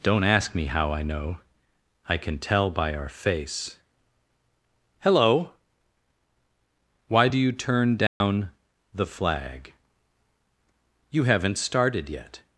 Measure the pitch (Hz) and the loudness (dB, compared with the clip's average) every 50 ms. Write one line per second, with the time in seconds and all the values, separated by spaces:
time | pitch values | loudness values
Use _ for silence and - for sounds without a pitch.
0 | - 98 104 104 95 101 107 104 - - - 87 78 71 76 80 78 76 76 76 | 2 2 2 2 2 4 2 2 2 -2 -6 -6 -6 -2 -2 -2 -2 -2 -2 -4
1 | 76 76 76 73 73 87 87 - _ _ _ _ _ _ _ _ _ _ _ _ | -4 -6 -6 -6 -8 -8 -10 -12 _ _ _ _ _ _ _ _ _ _ _ _
2 | _ - 87 82 - 85 76 69 - - 107 101 101 98 82 85 80 78 76 73 | _ -4 -4 -4 -4 -6 -8 -8 -2 0 2 2 2 0 -2 -2 -4 -4 -4 -6
3 | 71 69 - - - 104 90 78 73 71 - - - - - _ _ _ _ _ | -8 -10 -14 -4 -2 -2 -2 -2 -6 -8 -10 -10 -10 -12 -16 _ _ _ _ _
4 | _ _ _ _ _ _ _ _ _ _ _ _ _ _ _ _ _ _ _ _ | _ _ _ _ _ _ _ _ _ _ _ _ _ _ _ _ _ _ _ _
5 | - 196 196 156 117 113 120 156 175 - _ _ _ _ _ _ _ _ _ _ | 2 4 6 6 6 6 4 2 0 -6 _ _ _ _ _ _ _ _ _ _
6 | _ _ _ _ _ _ _ _ _ _ _ _ _ _ _ _ _ _ _ _ | _ _ _ _ _ _ _ _ _ _ _ _ _ _ _ _ _ _ _ _
7 | _ _ 110 113 120 131 135 131 131 127 123 - - - 123 123 120 120 120 107 | _ _ 4 4 4 4 4 2 0 0 -2 -4 -4 -2 0 2 2 2 2 2
8 | 110 104 _ _ 101 101 101 101 101 90 - _ _ _ _ _ _ _ - 95 | 0 -2 _ _ 0 2 2 0 -2 -4 -10 _ _ _ _ _ _ _ -4 -4
9 | 98 - - - 95 85 78 73 67 65 65 65 65 - _ _ _ _ _ _ | -4 -4 -4 -2 -2 -2 0 -2 -6 -10 -12 -14 -18 -20 _ _ _ _ _ _
10 | _ _ _ _ _ _ _ _ _ _ _ _ _ _ _ _ _ _ _ _ | _ _ _ _ _ _ _ _ _ _ _ _ _ _ _ _ _ _ _ _
11 | _ _ - 156 135 127 113 95 85 98 101 - - - - 131 123 131 120 92 | _ _ -2 0 4 4 4 4 2 0 -2 -2 -6 -2 0 0 0 0 0 -4
12 | 73 73 76 64 57 - - - _ _ _ | -6 -6 -10 -12 -12 -16 -20 -20 _ _ _